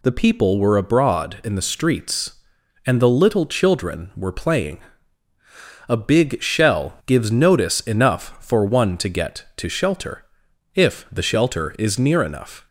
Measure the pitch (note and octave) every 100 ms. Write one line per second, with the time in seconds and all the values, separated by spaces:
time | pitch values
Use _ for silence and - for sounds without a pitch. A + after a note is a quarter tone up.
0 | B2+ - A3+ A3+ G2 G2+ G2+ G#2 F#2 A#2+
1 | C3+ F2 D#2+ G2 A2+ F#2+ - - D#3+ C3+
2 | - - - - _ _ _ _ - B2
3 | B2 B2 G3+ G3+ D3 - F#3 E3+ F2 D#2
4 | F#2 - F#2+ - - D#3 D2 - - _
5 | _ _ _ _ _ - - - - A#2
6 | G#2+ D#3 D3+ B2 - - D#3 F2 C#2 -
7 | - B2+ G#2+ A#2 E3+ E3+ F2+ - - G#2+
8 | B2+ F2+ - - - A#2 G2+ B2 G#2+ F2+
9 | G2 F2 E2 - - - G#2+ - F#3 F#3
10 | - - _ _ _ _ _ - D#3 -
11 | - - - A2 B2 F2 D2+ - A2 G2+
12 | C3+ E3 E2+ C#2+ - - _